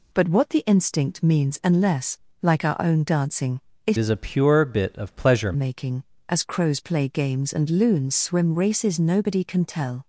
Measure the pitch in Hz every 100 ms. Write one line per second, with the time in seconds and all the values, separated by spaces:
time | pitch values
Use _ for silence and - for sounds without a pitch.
0 | _ - 175 185 294 311 - 196 - -
1 | 139 - 160 156 139 - 180 175 202 139
2 | - - - _ 180 160 156 - 170 160
3 | 151 156 139 - 131 127 - - - 202
4 | 110 107 - 135 139 151 143 110 95 -
5 | 101 - 131 120 104 139 131 - 135 127
6 | - - - 170 - - 165 143 - 165
7 | 135 156 139 131 139 - 151 170 233 175
8 | 135 - - 175 170 160 196 214 220 165
9 | 165 190 208 190 180 180 175 165 131 123